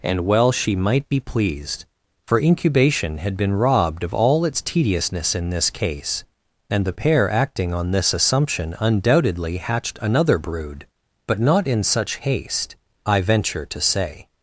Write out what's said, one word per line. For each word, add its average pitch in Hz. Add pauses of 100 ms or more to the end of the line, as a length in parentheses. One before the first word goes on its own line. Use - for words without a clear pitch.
And 92
well 113
she 110
might 104
be 139
pleased, 80 (400)
for 117
incubation 139
had 95
been 98
robbed 98
of 85
all 131
its 151
tediousness 92
in 87
this 87
case - (460)
and 101
the 92
pair 139
acting 101
on 87
this 95
assumption 92
undoubtedly 104
hatched -
another 123
brood, 76 (420)
but 101
not 165
in 113
such -
haste, - (300)
I 101
venture 95
to -
say." - (140)